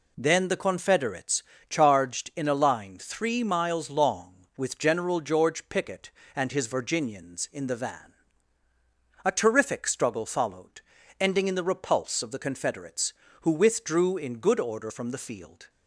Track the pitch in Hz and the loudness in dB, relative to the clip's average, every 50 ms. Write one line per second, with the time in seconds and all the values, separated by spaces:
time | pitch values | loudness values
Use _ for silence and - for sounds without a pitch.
0 | _ _ _ - 120 147 170 185 185 175 185 175 - 190 185 175 - - 190 170 | _ _ _ -2 2 2 4 4 2 0 -2 0 0 -2 -2 0 2 2 2 2
1 | 139 110 90 82 - - - - - _ - - _ _ - - 156 147 139 135 | 2 -2 -6 -8 -6 -4 -4 -4 -4 _ -20 -20 _ _ 4 6 6 8 8 6
2 | 135 127 120 - - - _ 170 151 147 143 143 147 143 127 110 101 98 95 92 | 2 0 -4 -10 -12 -10 _ -4 0 0 2 4 4 4 4 2 -4 -14 -16 -16
3 | - - - - 214 233 233 247 240 208 185 170 170 170 170 165 147 135 139 151 | -14 -14 -8 -4 -4 -2 -2 0 0 0 0 0 0 0 -2 -4 -4 -2 2 4
4 | 147 131 104 87 85 - - - - _ _ - 131 123 - _ - 151 160 175 | 4 4 2 -2 -10 -18 -20 -20 -20 _ _ -6 -6 -6 -4 _ 2 2 2 2
5 | 175 175 180 170 147 135 160 156 160 165 156 - _ _ - 196 180 - 92 - | 0 0 -2 -2 0 0 2 4 4 2 0 -4 _ _ -4 -4 -4 -4 -14 -14
6 | - - _ - - - - 143 135 123 120 143 131 107 131 131 120 - 165 170 | -16 -20 _ -20 -20 -10 -4 -4 -4 0 0 -2 -2 -2 -4 -4 -2 0 -2 0
7 | 147 117 104 92 82 87 87 - - - - 147 139 127 127 113 123 110 90 80 | -2 -4 -6 -10 -16 -14 -8 -8 -8 -8 -6 -8 -4 -4 -4 -4 -4 -8 -8 -12
8 | - - _ _ _ _ _ _ _ _ _ _ _ _ _ _ _ _ _ _ | -18 -20 _ _ _ _ _ _ _ _ _ _ _ _ _ _ _ _ _ _
9 | _ _ _ _ - 185 - - - 220 226 277 262 - 143 - - - - - | _ _ _ _ -4 -2 -2 4 2 4 4 4 2 2 -4 -4 -4 -6 -2 0
10 | 151 123 104 113 107 - - - 127 214 92 92 90 _ _ - _ _ _ _ | 0 0 0 -2 -6 -4 0 0 0 0 -2 -10 -20 _ _ -20 _ _ _ _
11 | - - - _ 190 190 185 196 190 196 190 185 170 185 180 - - - 160 123 | -20 -20 -4 _ 0 2 2 2 0 0 -2 0 0 -2 -2 -4 2 2 2 2
12 | - - - - 123 110 127 131 - 143 131 - - 135 113 98 90 82 _ - | 2 -2 -6 -6 -6 -6 -8 -6 -6 -6 -6 -2 -4 -4 -4 -4 -14 -10 _ -4
13 | - - - _ _ _ - _ - 170 160 151 196 220 220 - _ - 156 175 | -4 -4 -6 _ _ _ -20 _ 0 0 4 6 4 4 4 2 _ 0 2 2
14 | 180 185 190 175 151 127 120 113 110 185 240 208 139 120 110 107 107 110 - - | 2 2 0 -2 -6 -8 -8 0 2 2 2 2 0 -4 -4 -6 -8 -8 -8 -6
15 | 123 120 127 131 - - 113 95 85 90 98 _ - - _ _ _ | -6 -6 -6 -6 -8 -10 -12 -12 -12 -18 -20 _ -20 -20 _ _ _